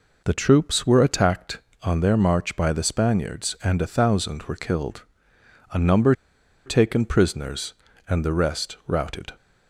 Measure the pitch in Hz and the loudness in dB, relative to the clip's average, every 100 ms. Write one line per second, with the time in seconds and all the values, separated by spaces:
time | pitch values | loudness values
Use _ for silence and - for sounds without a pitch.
0 | _ _ - 85 - 139 - - - 123 | _ _ -4 -2 4 4 4 -4 2 4
1 | 135 - 92 95 - - _ _ - 85 | 4 2 0 0 -10 -18 _ _ -4 0
2 | 90 110 92 87 - - 82 80 80 - | 2 2 2 2 -2 -4 -2 -2 -4 -2
3 | 113 107 67 - - - 92 90 82 - | 0 0 -4 -8 -10 -6 -2 -2 -2 0
4 | 117 101 - 76 - 78 - 85 67 - | 2 0 -2 -10 -10 -10 -4 -4 -4 -10
5 | _ _ _ _ _ _ _ 90 85 98 | _ _ _ _ _ _ _ -2 2 4
6 | 127 131 _ _ _ _ - - 113 120 | 4 0 _ _ _ _ -2 2 2 0
7 | 113 - 90 78 69 69 - _ _ _ | 0 2 2 0 -10 -10 -12 _ _ _
8 | - 87 78 82 80 - - - - 82 | -4 -2 0 0 -2 -2 -10 -12 -4 -4
9 | 71 - - - _ _ | -4 -10 -16 -20 _ _